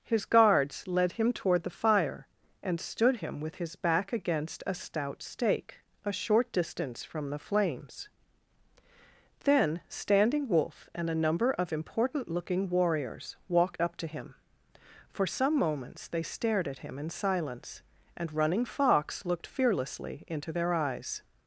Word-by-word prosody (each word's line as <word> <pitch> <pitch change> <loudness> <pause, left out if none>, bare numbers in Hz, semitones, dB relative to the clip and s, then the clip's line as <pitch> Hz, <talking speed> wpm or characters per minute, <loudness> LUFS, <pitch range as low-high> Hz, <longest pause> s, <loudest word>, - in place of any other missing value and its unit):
His 225 -3 0
guards 205 -13 +6
led 180 -1 +2
him 230 +1 +2
toward 180 -7 +1
the 180 - -3
fire, 200 - +2 0.4
and 180 -4 -1
stood 245 +7 +2
him 160 -7 -6
with 155 +2 -6
his 170 -1 -6
back 175 +2 +1
against 170 -8 -2
a 190 - -1
stout 155 -6 -6
stake, - - -2 0.3
a 205 - 0
short 220 +5 +2
distance 170 -7 -3
from 150 -3 -6
the 145 +1 -4
flames. 205 - -2 1.3
Then 260 - +4
Standing 230 +9 +3
Wolf 165 -8 0
and 170 -1 -3
a 165 - -1
number 160 +10 +2
of 180 -3 -2
important 235 - -1
looking 180 +3 -1
warriors 170 -7 0
walked 175 -1 +2
up 170 - 0
to 165 - -5
him. 155 0 -9 0.8
For 195 - 0
some 275 +9 +1
moments 150 - -2
they 165 -1 -2
stared 205 -1 -1
at 135 -1 -7
him 135 - -9
in 155 +3 -5
silence, 165 -10 -3 0.3
and 170 -2 -5
Running 155 +10 +2
Fox 240 - +2
looked 175 -1 -2
fearlessly 205 - -1
into 160 0 -5
their 175 +1 0
eyes. 145 -6 -2
175 Hz, 150 wpm, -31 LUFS, 155-210 Hz, 1.3 s, guards